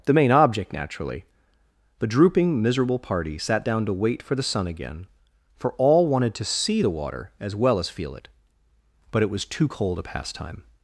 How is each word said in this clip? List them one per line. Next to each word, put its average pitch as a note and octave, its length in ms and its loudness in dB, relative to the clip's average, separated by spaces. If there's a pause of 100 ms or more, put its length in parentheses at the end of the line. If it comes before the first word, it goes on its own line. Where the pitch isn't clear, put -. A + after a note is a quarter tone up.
The C#3+ 80 4
main C#3+ 180 6
object B2 420 4
naturally, D2 520 -8 (720)
the A#2+ 80 0
drooping, E3 520 4
miserable B2 380 2
party E2 400 -4
sat A2 300 -2
down A2+ 180 0
to G#2 100 -2
wait G#2+ 280 -2
for - 120 -4
the C3 80 -2
sun G2 240 -2
again, D#2+ 420 -10 (500)
for - 160 -4
all D#3 340 4
wanted B2+ 280 2
to G#2+ 100 -8
see - 360 -2
the A#2 120 2
water C#2 480 -8
as G#2 160 -8
well A2+ 240 2
as D#2+ 100 -6
feel C#2+ 240 -10
it. - 140 -18 (840)
But A2 140 2
it G2 60 0
was G2 140 -6
too - 240 -2
cold F#2+ 320 -4
a E2 60 -8
pastime. - 600 -8 (180)